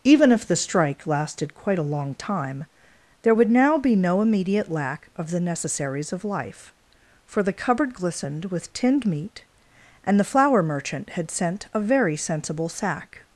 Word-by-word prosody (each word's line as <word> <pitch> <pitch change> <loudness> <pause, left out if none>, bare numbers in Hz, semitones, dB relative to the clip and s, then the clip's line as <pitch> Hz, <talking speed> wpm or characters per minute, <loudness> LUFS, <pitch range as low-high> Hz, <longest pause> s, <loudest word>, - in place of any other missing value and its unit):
Even 295 0 +8
if 230 -1 +3
the 175 - +2
strike 165 -4 +1
lasted 150 0 -3
quite 200 -3 -2
a 160 - -1
long 145 -2 -4
time, 145 - -5 0.6
there 225 -1 +6
would 230 0 +5
now 270 +6 +6
be 270 -6 +3
no 185 0 +3
immediate 205 -3 +1
lack 145 -2 -5
of 170 -2 -8
the 175 +1 -2
necessaries 155 -4 -3
of 185 +2 -7
life, 200 -2 -7 0.5
for 210 - 0
the 200 0 -1
cupboard 250 +5 0
glistened 170 - -5
with 170 -4 -7
tinned 260 +1 +2
meat, 180 +1 -4 0.6
and 195 +2 +4
the - - +5
flour 270 0 +4
merchant 145 -4 -5
had 170 -3 -5
sent 175 +3 -3
a 220 - 0
very 225 - +2
sensible 160 +1 -4
sack. 165 - -6
180 Hz, 170 wpm, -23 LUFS, 155-220 Hz, 0.6 s, Even